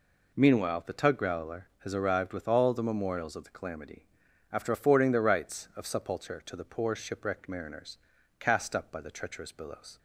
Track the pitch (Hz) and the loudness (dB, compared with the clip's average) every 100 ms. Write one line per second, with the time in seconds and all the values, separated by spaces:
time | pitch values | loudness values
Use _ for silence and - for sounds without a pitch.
0 | _ _ _ - 139 120 90 85 - - | _ _ _ 6 6 6 2 -2 -6 2
1 | 147 127 98 85 80 85 - _ 98 98 | 2 2 -2 -2 -6 -10 -14 _ -6 -2
2 | 95 92 92 101 - 117 127 123 117 107 | 2 2 0 -6 2 4 4 2 -2 -2
3 | 98 90 78 85 76 - 92 80 73 - | -2 -4 -6 -10 -14 -10 -8 -8 -12 -18
4 | _ _ _ _ _ 107 - 110 143 139 | _ _ _ _ _ -6 -2 2 6 6
5 | 131 120 110 92 - - - - - 110 | 6 4 4 2 0 -12 -12 -14 -6 -6
6 | - 87 - 85 - 90 87 - 113 110 | -4 -8 -6 -14 -12 -12 -10 -4 -2 -2
7 | - 107 107 92 - 92 78 76 - - | -6 -6 -6 -6 -8 -10 -10 -14 -16 -20
8 | _ _ _ _ - 110 - 95 - 80 | _ _ _ _ 0 0 0 -6 -6 -12
9 | 76 - 90 - 80 - 76 - - - | -12 -12 -12 -10 -14 -12 -14 -14 -18 -20